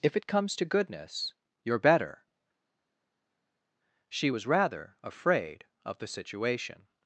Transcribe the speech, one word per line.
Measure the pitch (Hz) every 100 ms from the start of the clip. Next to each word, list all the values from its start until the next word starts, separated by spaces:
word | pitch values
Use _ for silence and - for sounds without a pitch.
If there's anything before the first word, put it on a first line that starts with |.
If | 147 214
it |
comes | - 202 202
to | -
goodness, | 170 202 202 80 78 - - _ _ _
you're | 113 117
better." | 147 165 80 - _ _ _ _ _ _ _ _ _ _ _ _ _ _ _ _ _ _ _
She | - 147
was | 117 104
rather | 175 190 87 78 _
afraid | 104 - 175 165 80 78 - _
of | - 101
the | 107
situation. | - - 101 117 123 - - 98 _